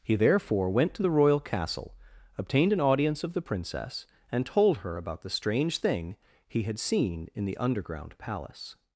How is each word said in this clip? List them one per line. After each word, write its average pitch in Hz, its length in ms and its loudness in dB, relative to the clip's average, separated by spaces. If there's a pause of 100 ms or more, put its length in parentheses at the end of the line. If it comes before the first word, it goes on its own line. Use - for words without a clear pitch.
He 110 120 2
therefore 107 540 2
went 127 260 2
to 208 80 -2
the 185 100 2
royal 147 280 6
castle, - 560 -6 (420)
obtained 156 360 2
an 190 80 2
audience 143 420 2
of 170 100 -6
the 175 80 -2
Princess, - 640 -6 (240)
and 123 140 0
told 202 340 4
her 90 200 -6
about 85 260 -8
the 92 80 -8
strange 135 480 0
thing 92 380 -2 (300)
he 113 160 -2
had 104 160 -4
seen 87 560 -2
in 101 100 -4
the 98 120 -2
underground 85 640 -4
palace. - 580 -10 (180)